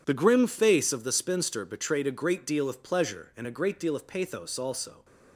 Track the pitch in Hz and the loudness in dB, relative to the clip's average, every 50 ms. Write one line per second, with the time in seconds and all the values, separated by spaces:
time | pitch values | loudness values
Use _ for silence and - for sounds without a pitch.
0 | _ - 139 127 160 214 247 254 247 - - - 220 220 196 147 123 - 143 120 | _ -2 0 4 6 6 8 6 4 2 2 2 4 6 6 6 4 0 -2 -2
1 | 110 131 123 - - - 180 180 165 - - 113 98 - 107 104 - - 156 143 | -4 -2 -2 -2 0 0 -2 -2 -2 -4 -4 -6 -6 -8 -8 -8 -2 0 0 0
2 | 135 139 127 - 143 175 175 190 - 147 151 147 143 135 120 - - - 180 180 | 0 -2 -2 -2 -2 -2 -2 -2 -2 -4 -2 0 0 -2 -4 -8 -6 -2 0 0
3 | 170 113 101 85 80 - _ - 120 120 117 117 175 202 202 - 170 160 147 123 | 0 0 -4 -10 -14 -18 _ -10 -10 -10 -4 -2 -2 -2 -2 -2 -4 -2 -2 -4
4 | - - - 185 185 - - 98 85 - - - 127 131 123 - - - - - | -6 -8 -6 -6 -6 -6 -8 -10 -8 -8 -8 -6 -6 -6 -6 -6 -8 -10 -12 -20
5 | _ _ _ _ - - - | _ _ _ _ -20 -20 -20